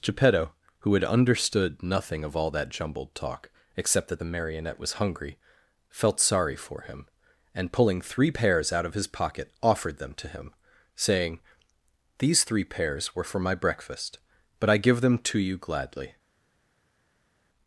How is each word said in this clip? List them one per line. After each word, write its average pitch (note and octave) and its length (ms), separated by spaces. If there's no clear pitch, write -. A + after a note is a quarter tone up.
Geppetto, G2+ 520
who G#2 160
had F#2 80
understood A2 800
nothing F2 400
of D2+ 120
all D#2+ 160
that D2 180
jumbled D2+ 440
talk, - 360
except - 300
that E2+ 120
the F2 80
Marionette D#2+ 540
was - 140
hungry, E2 440
felt - 320
sorry E2+ 340
for - 280
him, C#2 240
and F2+ 200
pulling G2 280
three D3 300
pears F2+ 420
out E2+ 140
of E2+ 80
his G2+ 140
pocket, - 440
offered G2 340
them C#2+ 180
to - 120
him, - 260
saying: F2 440
"These D#3+ 240
three G#2 220
pears - 500
were F2+ 80
for - 160
my F#2 160
breakfast, - 640
but G#2+ 100
I G#2+ 80
give A#2+ 240
them B2 160
to - 220
you F#2 180
gladly. C#2 560